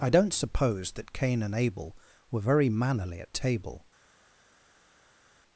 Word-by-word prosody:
I 130 - +3
don't 180 +5 +6
suppose 105 - 0
that 110 - -12
Cain 125 -4 0
and 105 -1 -4
Abel 110 -8 -2 0.4
Were 115 - -2
very 135 +5 +5
mannerly 110 -7 -1
at - - -14
table. 125 -7 -3
120 Hz, 130 wpm, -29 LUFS, 105-130 Hz, 0.4 s, don't